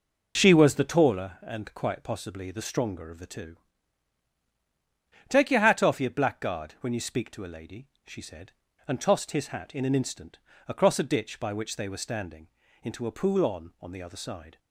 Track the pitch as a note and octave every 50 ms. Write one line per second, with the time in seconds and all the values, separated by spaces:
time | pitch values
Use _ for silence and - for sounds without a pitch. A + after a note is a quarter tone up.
0 | _ _ _ _ _ _ _ - - G3 F3 D#3 D#3 C#3 - - C#3 - - E3+
1 | D#3+ C3 G2+ F#2 F#2+ F#2+ F2+ - - - A#2 A2 G2+ - _ - - A#2 G2 -
2 | _ - A2+ - - A2 F#2 F#2+ F#2 F#2 F2+ A2 - - - D3 B2 G#2+ F#2 E2
3 | E2 D#2+ E2+ E2 F#2 - - - E2+ E2 E2+ _ _ _ _ _ _ _ _ _
4 | _ _ _ _ _ _ _ _ _ _ _ _ _ _ _ _ _ _ _ _
5 | _ _ _ - _ _ - C4+ C#4+ - C#4 A3 G#3 A3 G3 - G3+ E3 C3+ -
6 | C3+ A#2+ - - C#3 A#2+ - _ - G#2+ F2+ D#2+ D#2 D#2 - _ - B2 A#2+ A#2
7 | - - _ B2+ A2 - - - G2 F2 E2 D#2+ D#2+ D#2+ F#2 A2+ C#3 _ _ _
8 | _ - - A2+ - - - - F#2+ - _ _ _ _ _ _ _ - C3+ A#2
9 | - F#3+ G3+ - - - - D3+ C#3 - - G#2 E2+ - - C#3 B2+ C3 C#3 C3+
10 | B2 - - - E2 E2 - _ _ _ - - _ - A#2 - F#3+ G3 - -
11 | E3 B2+ D3+ A#2 G#2+ - - - B2 G#2+ G#2 G#2 A2 - - - G#2+ G2 G2 F#2+
12 | - - A#2+ G#2+ G2 E2+ D#2 D#2+ D#2+ _ _ _ _ _ _ _ _ A#2 - -
13 | A#2+ A2+ - - - G3 G3 G3 E3 A#2 G2 F2 E2 F2 _ _ - F2+ F2+ F#2+
14 | F2 F2 - - - B2 G#2 F2 C#2+ D#2+ - _ _ _